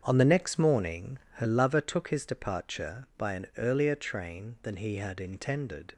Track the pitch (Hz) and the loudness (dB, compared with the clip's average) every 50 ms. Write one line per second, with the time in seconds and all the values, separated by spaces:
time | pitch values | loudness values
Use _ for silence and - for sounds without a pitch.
0 | - - 127 127 127 139 170 185 - - - - 160 156 143 110 92 82 82 85 | 2 6 6 8 8 8 8 6 4 -2 0 4 4 4 4 4 2 -2 -6 -6
1 | 92 117 135 131 _ _ - - 127 113 113 123 131 131 143 151 - - - 180 | -8 -10 -12 -12 _ _ -6 -4 0 2 4 4 4 4 4 2 0 0 -4 -4
2 | - - 156 143 - - 120 - - 104 95 87 - - - - 85 76 87 120 | -2 -2 -4 -4 -2 -6 -8 -6 -4 -4 -4 -4 -6 -8 -8 -8 -8 -8 -8 -12
3 | 135 _ _ - 107 104 95 92 98 - _ - 113 120 131 139 147 147 147 143 | -16 _ _ -6 -4 -4 -4 -4 -8 -10 _ -4 0 0 2 2 2 2 0 -2
4 | - - - 104 90 85 85 90 101 113 120 - - 113 101 85 107 107 104 98 | -4 -6 -6 -6 -6 -8 -10 -10 -12 -12 -14 -8 -8 -8 -6 -4 -4 -4 -4 -4
5 | 104 98 92 95 95 90 95 98 - - 139 143 143 110 92 76 - - - | -4 -6 -6 -8 -8 -8 -8 -8 -6 -4 -4 -4 -4 -6 -8 -12 -12 -16 -20